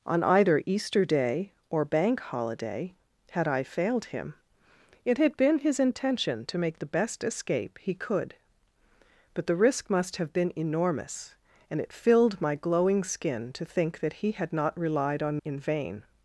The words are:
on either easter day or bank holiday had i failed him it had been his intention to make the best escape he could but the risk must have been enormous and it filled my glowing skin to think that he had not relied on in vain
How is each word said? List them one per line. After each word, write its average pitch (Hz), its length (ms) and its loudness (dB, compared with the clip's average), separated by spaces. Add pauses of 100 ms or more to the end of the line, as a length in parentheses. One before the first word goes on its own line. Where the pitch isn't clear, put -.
on 170 180 0
either 175 420 4
easter 196 400 0
day 147 480 0 (160)
or 156 160 0
bank 180 340 0
holiday 117 760 -6 (360)
had 165 160 0
i 135 160 0
failed 208 420 -2
him 135 280 -8 (720)
it 240 120 2
had 302 200 2
been 285 220 4
his 285 200 2
intention 247 680 0
to - 120 -6
make 165 220 -2
the 165 60 -6
best 180 380 -4
escape - 560 -4
he 190 140 -4
could - 420 -4 (1000)
but - 140 -4
the 175 80 2
risk 220 340 2
must 180 280 0
have 160 160 -6
been 180 220 0
enormous 160 800 -4 (340)
and 156 100 -4
it - 140 -6
filled 233 480 4
my 147 140 0
glowing 180 480 2
skin 127 500 -6
to - 120 -8
think 165 340 -2
that 156 140 -2
he 214 180 -4
had 180 200 -6
not 156 260 0
relied 147 460 -2
on 151 220 -2
in 139 140 -6
vain 131 440 -4 (220)